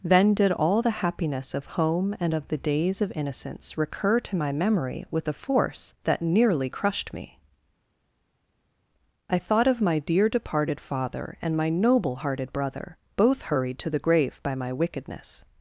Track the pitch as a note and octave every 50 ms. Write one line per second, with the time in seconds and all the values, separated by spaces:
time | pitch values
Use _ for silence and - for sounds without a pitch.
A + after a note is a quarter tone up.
0 | - E3 F3+ F3+ G3 G#3 G#3 G3 G3+ F#3+ F3+ - D3+ E3 G3 A3+ A#3 A#3 G#3+ -
1 | - F3 F3 - F3 D3+ C#3 C3 C3 - - C#3 - - - - D#3+ D#3+ E3 F3+
2 | F#3+ G3 G3+ - F3 E3 D#3+ D#3 D3+ - D#3+ D3 - D3+ D3 D3+ E3 F3+ F#3+ -
3 | G#3 F#3+ - D#3 D3 C#3+ C3 - - C#3 - - - - - - D#3 - - -
4 | - G3 A3 A#3+ - - - F3 D3+ C#3+ C#3 D3 F3 G#3+ A3 F3+ C3+ B2+ C3 -
5 | - _ - D#3+ - D#3 D3 - - - C4+ A#3 C#3+ - - - - - - _
6 | _ - D3+ - E3 E3 E3 G#3 B3 A3+ F3+ C#3 C3+ C3 - - - G3+ - -
7 | - - - - - - _ _ _ _ _ _ _ _ _ _ _ _ _ _
8 | _ _ _ _ _ _ _ _ _ _ _ _ _ _ _ _ _ _ _ _
9 | _ _ _ _ _ - F#3 F3 - - G#3+ A3 A#3+ C4 B3+ A#3 G#3+ F3+ D#3+ D#3
10 | C#3+ - E3 F#3 G#3 A3 - A3+ - - - D3+ D3+ D3 D3 - - - C#3+ C3
11 | C3 B2+ - B2 - - - - - D#3+ D#3+ D#3 D#3+ D#3+ D#3+ F3 G#3 A#3+ C4 B3
12 | E3+ C3+ B2 C3 - C#3+ C3+ B2+ C3 C3 - C#3+ C#3 C3+ - - - - E3+ _
13 | _ _ _ - G#3 B3 C4+ - - - D3+ E3+ C3 B2+ C3 - - E3 D3+ C#3+
14 | - E3 E3 E3 C#3 B2 - - _ C#3+ C3+ C3 B2+ B2+ B2+ C3 E3 E3+ - C3+
15 | C3 - F#2 - - - - - - _ _ -